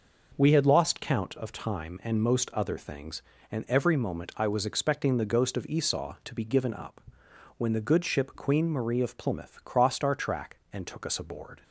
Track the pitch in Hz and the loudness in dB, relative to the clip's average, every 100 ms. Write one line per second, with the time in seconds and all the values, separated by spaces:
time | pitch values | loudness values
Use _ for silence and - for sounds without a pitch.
0 | _ _ _ - 143 147 143 151 160 - | _ _ _ 4 6 8 8 6 4 -4
1 | - 127 92 - 110 - - 95 80 87 | 0 0 0 -8 -10 -6 -4 -4 -4 -8
2 | 117 110 117 123 - - 98 80 - 73 | -2 0 2 2 0 -2 -2 -4 -8 -12
3 | 78 - _ _ _ 110 - 131 170 151 | -10 -12 _ _ _ -8 0 2 2 2
4 | 110 85 85 - 107 104 101 - - 143 | 0 -4 -8 -2 -2 0 -2 -2 -2 0
5 | 139 123 107 117 127 127 - 160 - 80 | 2 2 2 2 0 -2 -4 -4 -2 -4
6 | 71 - - 113 110 131 127 - - - | -6 -10 -10 -8 0 0 0 -6 -12 -16
7 | - - - - - _ 117 110 107 170 | -20 -20 -20 -20 -20 _ 0 0 4 2
8 | 170 - 131 - - 147 165 147 117 123 | 4 -2 -2 -4 0 2 2 0 0 0
9 | 123 - - 82 - - - 123 127 - | -2 -2 -4 -4 -8 -18 -2 4 4 4
10 | 143 139 - 82 - - _ 101 87 - | -2 -2 -2 -4 -6 -16 _ -10 -10 -10
11 | - - 80 76 78 - _ | -6 -6 -8 -12 -12 -18 _